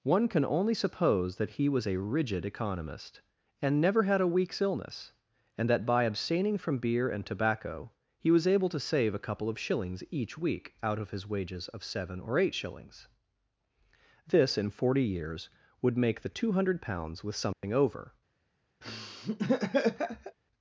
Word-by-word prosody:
One 205 +7 +4
can 170 -10 +2
only 175 - +2
suppose 165 - +1
that 110 -1 -3
he 145 0 +1
was 130 -5 +1
a 95 -2 -1
rigid 105 - -1
economist 100 -5 -6 0.4
and 145 +1 +3
never 195 +8 +5
had 195 0 +3
a 185 - +4
week's 180 +2 +1
illness, 195 -1 -3 0.5
and 115 +2 0
that 120 - +3
by 120 0 +4
abstaining 170 - +1
from 150 -8 -2
beer 120 +1 +1
and 105 -1 -5
tobacco 110 0 -2 0.3
he 165 - +3
was 170 +1 +6
able 190 -1 +4
to 160 -4 -3
save 125 - +1
a 105 - -5
couple 105 0 -5
of 110 0 -3
shillings 90 0 -3
each - - -5
week - - -3
out 105 -1 -1
of 105 -3 -7
his 100 0 -7
wages 95 -3 -5
of - - -13
seven 90 -1 -6
or - - 0
eight - - +3
shillings; - - -9 1.2
this, 130 - +5
in 105 -1 0
forty 130 +6 +2
years, 85 -7 -4 0.3
would 125 -1 +3
make 120 -2 +2
the - - -6
two 230 -3 -1
hundred 185 -2 +2
pounds 80 -6 -7
with 105 +1 -5
something 100 -1 -3
over. 135 +2 +1
120 Hz, 165 wpm, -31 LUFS, 100-165 Hz, 1.2 s, was